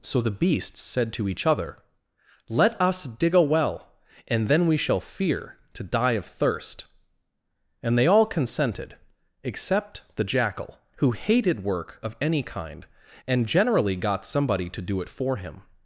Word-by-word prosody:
So 125 - 0
the 115 -1 -1
beasts 160 - -1
said 120 -3 -1
to 105 -5 -2
each 95 - -4
other, - - +1 0.7
'Let 215 - +3
us 185 -2 +2
dig 140 +8 -1
a 180 - +8
well, 155 0 +1 0.4
and 110 -2 0
then 165 +7 +4
we 160 -1 +4
shall - - +1
fear 185 -7 -4 0.2
to - - -9
die 120 +6 +1
of 105 -5 -2
thirst;' - - -2 1.0
and 120 +1 +2
they 120 - +5
all 215 +4 +7
consented 140 - -2 0.5
except - - -2
the - - 0
jackal, - - -2 0.2
who 135 - +3
hated 185 - +1
work 95 -4 -4
of 110 0 -6
any 155 -1 +1
kind, 85 -10 -10 0.4
and 125 -3 +1
generally 180 - +3
got 95 +1 -2
somebody 100 -11 0
to 95 - -9
do 95 +1 -3
it - - -9
for 130 -1 -3
him. 95 0 -12
125 Hz, 165 wpm, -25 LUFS, 105-165 Hz, 1.0 s, a